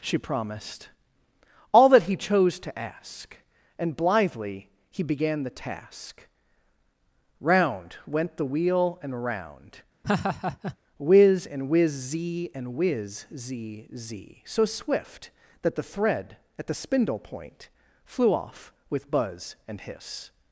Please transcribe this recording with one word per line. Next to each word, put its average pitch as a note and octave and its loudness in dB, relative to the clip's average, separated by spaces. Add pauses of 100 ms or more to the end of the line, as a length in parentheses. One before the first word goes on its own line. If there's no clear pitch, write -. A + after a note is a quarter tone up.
She - -2
promised G#2+ -6 (800)
all B3 10
that B3 10
he F3+ -2
chose F#3+ 2
to - -10
ask; - -12 (400)
And E3 -2
blithely D3+ 0 (220)
he - -6
began D3+ -2
the B2+ -8
task. - -14 (1120)
Round B2 2 (100)
went D#3 -2
the C#3+ -2
wheel, F3 0
and B2+ -6
round, E2 -8 (1160)
Whiz, F#3+ 8
and C3+ -6
whiz E3 4
z, E3 -6
and B2 -8
whiz A#2+ -2 (120)
z A2+ -10
z! A2+ -14
So - 0
swift - -4 (320)
that E3 0
the D3 -6
thread E3 -2 (200)
at - -10
the D3+ -4
spindle F3+ 0
point - -16 (340)
Flew A#3+ 2
off - -4 (200)
with C#3 -4
buzz G#2 -2 (120)
and G#2+ -10
hiss. - -14 (220)